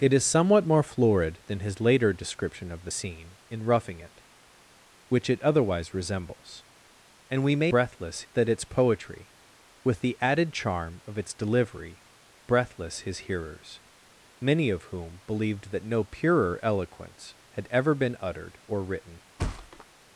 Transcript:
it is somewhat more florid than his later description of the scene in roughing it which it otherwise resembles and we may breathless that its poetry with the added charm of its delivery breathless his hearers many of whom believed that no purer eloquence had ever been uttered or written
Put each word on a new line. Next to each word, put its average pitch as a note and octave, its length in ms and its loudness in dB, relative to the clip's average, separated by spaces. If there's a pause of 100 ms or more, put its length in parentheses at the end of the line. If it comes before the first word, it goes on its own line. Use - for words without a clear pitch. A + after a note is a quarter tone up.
it C3+ 120 6
is C3+ 120 4
somewhat F#3 400 4
more D#3 160 6
florid G2+ 640 2
than G2+ 140 -4
his G2 200 -6
later A#2 320 4
description F2+ 600 -6
of F2 140 -12
the F2 60 -8
scene E2+ 500 -10 (120)
in A2 140 -8
roughing A2 360 0
it - 220 -20 (880)
which B2 200 2
it B2 140 0
otherwise G#2 540 2
resembles F#2 680 -6 (640)
and C3+ 160 0
we C#3+ 120 4
may C#3 180 2
breathless A#2+ 540 0 (100)
that A#2 160 2
its A2+ 160 0
poetry - 720 0 (480)
with B2 160 2
the B2+ 200 -2
added D3 320 2
charm F2 540 -4
of G#2 100 -10
its G2+ 160 -8
delivery G#2+ 760 -2 (400)
breathless A#2+ 540 -2
his - 280 -8
hearers E2 540 -8 (580)
many C#3+ 300 2
of F2 140 -2
whom F2 420 -12
believed G#2+ 420 -4
that F#2+ 160 -6
no A2+ 180 0
purer B2 600 0
eloquence F#2 720 -4 (140)
had - 200 -10
ever C3+ 240 2
been C3 280 0
uttered E2+ 360 -8 (100)
or G2+ 180 -2
written F#2 360 -8 (960)